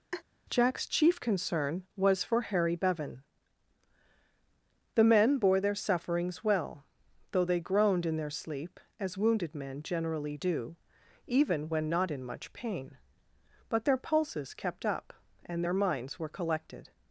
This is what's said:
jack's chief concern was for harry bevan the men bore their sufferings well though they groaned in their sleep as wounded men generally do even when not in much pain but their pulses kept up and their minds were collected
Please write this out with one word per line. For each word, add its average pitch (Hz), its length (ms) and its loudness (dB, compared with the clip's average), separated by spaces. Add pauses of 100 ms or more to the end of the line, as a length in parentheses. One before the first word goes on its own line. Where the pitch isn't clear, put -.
(500)
jack's 247 360 0
chief - 340 2
concern 180 640 -2 (100)
was 190 300 2
for 233 200 0
harry 170 340 0
bevan 151 480 -2 (1700)
the 226 80 6
men 226 360 6
bore 190 200 4
their 202 160 0
sufferings 175 680 -2
well 147 400 0 (480)
though 180 120 2
they 175 140 2
groaned 190 480 2
in 160 80 0
their 151 160 -2
sleep 151 480 -8 (180)
as 190 200 -6
wounded 208 400 0
men 139 260 -6
generally 160 540 -2
do 151 420 -2 (500)
even 202 440 2
when 156 180 0
not 175 220 0
in 135 120 -4
much 123 300 -8
pain 135 460 -8 (720)
but 226 160 0
their 269 100 4
pulses 302 580 -2
kept - 300 -6
up - 300 -4 (320)
and 170 180 -4
their 175 120 0
minds 160 440 -2
were 156 120 -6
collected 160 600 -6 (200)